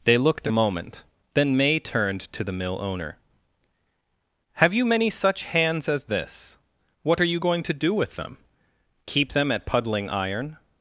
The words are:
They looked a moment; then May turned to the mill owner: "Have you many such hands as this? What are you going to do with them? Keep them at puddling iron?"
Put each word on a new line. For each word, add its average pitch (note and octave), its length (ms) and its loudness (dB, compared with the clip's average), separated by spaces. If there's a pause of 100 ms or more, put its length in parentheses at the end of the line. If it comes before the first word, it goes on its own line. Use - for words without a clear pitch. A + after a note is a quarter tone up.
They A#2+ 140 6
looked C#3+ 300 2
a A2 40 0
moment; A2 540 0 (300)
then C#3+ 240 2
May D3 220 2
turned G2 420 -2 (100)
to - 120 -6
the F#2 80 -4
mill F#2 300 -4
owner: F#2 360 -6 (1400)
"Have F3 200 4
you B3 120 2
many A3+ 240 2
such - 340 0
hands D#3+ 440 0
as D3 180 -2
this? - 520 -6 (440)
What E3 180 2
are F3 60 4
you E3+ 140 -2
going E3+ 260 0
to E3 100 -4
do D#3 200 0
with F#3+ 220 -2
them? - 220 -10 (680)
Keep - 280 0
them C#3+ 180 0
at G#2+ 140 -2
puddling G#2+ 440 -2
iron?" G2+ 480 -4 (240)